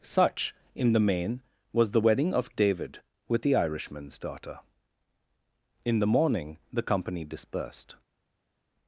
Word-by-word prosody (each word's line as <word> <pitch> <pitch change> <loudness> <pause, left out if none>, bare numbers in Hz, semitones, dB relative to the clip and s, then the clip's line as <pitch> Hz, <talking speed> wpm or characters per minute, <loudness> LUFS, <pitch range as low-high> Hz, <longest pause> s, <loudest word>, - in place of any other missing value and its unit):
Such, - - +2 0.2
in 120 -2 +3
the 115 - +5
main, 105 +4 +1 0.3
was 115 -3 +3
the 115 - +4
wedding 125 +11 +4
of 125 0 -1
David 100 -4 0 0.3
with 115 0 0
the 140 -2 +4
Irishman's 75 - -3
daughter. - - -9 1.3
In 115 -2 +2
the 105 +1 +3
morning 95 - +2
the 120 -2 -1
company 90 -6 -2
dispersed. 75 - -8
110 Hz, 130 wpm, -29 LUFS, 90-120 Hz, 1.3 s, the